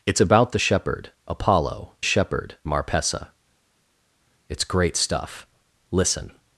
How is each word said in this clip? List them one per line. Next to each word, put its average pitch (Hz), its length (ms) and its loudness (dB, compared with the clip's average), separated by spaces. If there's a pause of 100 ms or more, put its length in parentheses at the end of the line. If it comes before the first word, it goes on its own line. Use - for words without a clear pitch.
It's 98 160 2
about 110 300 6
the 104 80 -2
shepherd, - 520 -2 (180)
Apollo, 87 760 -2
shepherd - 600 -2
Marpessa. - 640 -4 (1200)
It's - 160 -6
great 90 320 0
stuff. - 500 -4 (440)
Listen." - 420 0 (240)